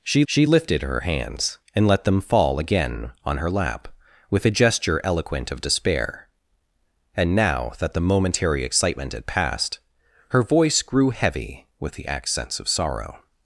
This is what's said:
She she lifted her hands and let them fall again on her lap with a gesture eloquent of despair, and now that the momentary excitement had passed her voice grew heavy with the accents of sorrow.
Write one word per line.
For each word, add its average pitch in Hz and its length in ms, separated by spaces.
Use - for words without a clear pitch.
She 143 220
she 147 200
lifted 151 380
her 65 200
hands - 560
and 104 140
let 98 160
them 98 180
fall 76 380
again 65 520
on 71 140
her 80 120
lap 82 380
with 98 160
a 113 60
gesture 104 520
eloquent 80 480
of 62 100
despair, - 640
and 87 200
now 69 440
that - 140
the 82 60
momentary 90 640
excitement 67 500
had 58 120
passed - 540
her 127 140
voice 156 380
grew 135 280
heavy - 580
with - 180
the - 120
accents 65 500
of - 100
sorrow. 64 520